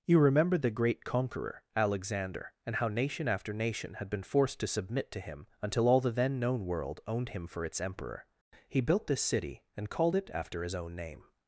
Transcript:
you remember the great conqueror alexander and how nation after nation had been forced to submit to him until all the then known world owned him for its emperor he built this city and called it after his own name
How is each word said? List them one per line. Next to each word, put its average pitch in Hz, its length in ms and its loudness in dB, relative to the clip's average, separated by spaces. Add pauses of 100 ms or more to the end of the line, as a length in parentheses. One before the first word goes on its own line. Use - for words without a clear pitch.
you 170 140 8
remember 151 380 6
the 131 140 2
great 117 340 0
conqueror - 580 -4 (120)
alexander 101 760 -2 (120)
and 113 120 -4
how 120 100 0
nation 131 400 -2
after 104 260 -2
nation 110 420 -4
had 98 140 -8
been 95 140 -2
forced - 380 2
to - 80 0
submit 107 440 -2
to 98 80 -6
him 73 260 -10 (160)
until 113 260 2
all 127 120 8
the 123 100 2
then 127 300 0
known 120 260 0
world 76 400 -2
owned - 240 -2
him 87 160 -6
for 82 180 -6
its 80 160 -4
emperor 90 460 -6 (420)
he 135 120 2
built 156 280 2
this 139 140 0
city 85 420 -2 (120)
and 104 140 -6
called 165 260 0
it 196 180 -2
after 85 300 -4
his 90 120 -4
own 85 200 -6
name 82 300 -10 (220)